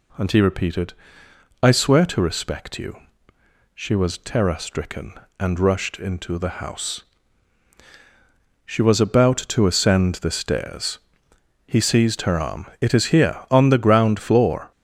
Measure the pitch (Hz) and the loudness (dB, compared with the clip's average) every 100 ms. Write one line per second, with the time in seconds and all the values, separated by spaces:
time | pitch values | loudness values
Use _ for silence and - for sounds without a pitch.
0 | _ - 101 110 98 - 90 85 87 - | _ -8 0 2 2 0 -6 -4 -8 -12
1 | _ - - _ _ _ 127 123 - 139 | _ -20 -20 _ _ _ 2 2 4 2
2 | 175 - 85 - - 73 - - - - | 2 0 -2 -4 -8 -10 -10 -12 -12 -14
3 | _ _ _ _ _ _ _ - - 104 | _ _ _ _ _ _ _ -16 -2 0
4 | 90 - - 123 95 76 - - 76 - | 0 -4 -6 -2 0 -2 -8 -8 -8 -12
5 | - - _ - 92 87 95 92 - - | -14 -18 _ -6 -4 2 2 0 -4 -8
6 | 101 87 - 85 87 - - - - - | -8 -8 -6 -6 -6 -8 -12 -10 -10 -10
7 | _ _ _ _ _ _ _ _ - - | _ _ _ _ _ _ _ _ -20 -20
8 | _ _ _ _ _ _ - - 113 107 | _ _ _ _ _ _ -10 0 2 4
9 | 104 123 127 127 - - 98 - 110 95 | 2 4 4 0 -4 0 2 2 2 4
10 | 92 87 82 - - 73 - - - - | 2 -2 -6 -6 -4 -4 -6 -10 -10 -12
11 | _ _ _ _ _ _ _ 117 - 117 | _ _ _ _ _ _ _ -2 2 2
12 | 113 - - 85 71 52 - _ 123 120 | 2 0 -2 -2 -4 -8 -16 _ 0 0
13 | - 165 113 - - 131 135 131 110 110 | 2 2 2 -2 0 4 4 4 4 4
14 | 113 104 - 117 104 76 - _ | 4 0 2 2 2 -2 -12 _